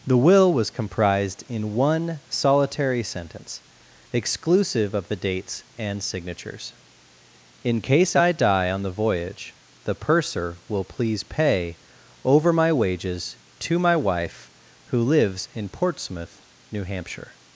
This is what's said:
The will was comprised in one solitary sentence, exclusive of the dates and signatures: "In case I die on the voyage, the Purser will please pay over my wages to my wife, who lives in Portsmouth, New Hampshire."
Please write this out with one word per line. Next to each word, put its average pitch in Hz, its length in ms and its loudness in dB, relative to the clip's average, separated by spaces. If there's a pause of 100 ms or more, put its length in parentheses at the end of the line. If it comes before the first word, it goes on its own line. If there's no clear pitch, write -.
The 127 120 4
will 185 340 6
was 127 200 0
comprised 101 760 0
in 107 280 -4
one 160 520 0
solitary 139 760 0
sentence, - 580 -12 (500)
exclusive 123 800 0
of 98 140 -2
the 107 80 -2
dates 92 480 -4 (140)
and 104 240 -4
signatures: - 720 -8 (880)
"In 117 180 0
case 151 340 2
I 175 160 4
die 98 400 2
on 98 100 -2
the 98 100 -4
voyage, 95 640 -2 (280)
the 101 120 -2
Purser 90 640 -2 (100)
will 101 160 -2
please 110 400 -4
pay 95 540 0 (480)
over 151 260 4
my 165 220 2
wages 92 640 -2 (220)
to - 180 -2
my 175 180 2
wife, 90 560 -2 (340)
who 120 160 0
lives 117 520 2
in 104 160 -6
Portsmouth, - 720 -6 (300)
New 104 120 -6
Hampshire." 92 500 -10 (220)